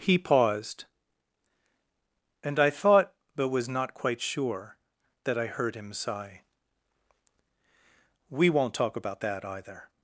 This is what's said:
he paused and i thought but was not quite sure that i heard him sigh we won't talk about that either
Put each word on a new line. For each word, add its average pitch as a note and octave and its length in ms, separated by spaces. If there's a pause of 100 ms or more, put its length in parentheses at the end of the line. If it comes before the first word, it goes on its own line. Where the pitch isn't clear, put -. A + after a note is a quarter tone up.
he F#3 160
paused A#2 680 (1600)
and D3 140
i D3 140
thought G3+ 420 (220)
but C3+ 140
was B2+ 200
not C3 240
quite A#2+ 260
sure A2 600 (440)
that B2 140
i A#2 80
heard A2+ 300
him G#2 160
sigh G2+ 520 (1900)
we D#3+ 180
won't C#3 260
talk A#2 220
about G2+ 240
that G2 240
either G2 460 (140)